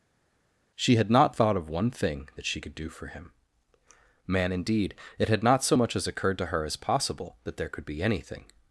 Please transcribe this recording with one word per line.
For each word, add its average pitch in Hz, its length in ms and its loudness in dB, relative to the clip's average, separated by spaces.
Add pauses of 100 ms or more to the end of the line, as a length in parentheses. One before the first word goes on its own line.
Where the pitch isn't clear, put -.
(760)
She 123 200 4
had 107 140 2
not 131 260 4
thought 107 240 2
of 78 120 -6
one 90 220 0
thing 73 440 -4
that - 100 -14
she - 160 -6
could - 160 -14
do 80 140 -8
for - 180 -14
him; 76 240 -16 (960)
man 92 240 2
indeed, 92 420 0 (240)
it 107 100 2
had 104 160 2
not 131 200 6
so 156 120 4
much 123 220 4
as 92 120 0
occurred 95 320 0
to 90 80 -2
her 80 180 -2
as 76 100 -6
possible - 680 -4
that - 140 -8
there 80 120 -6
could - 160 -12
be 76 180 -4
anything. 95 420 -2 (260)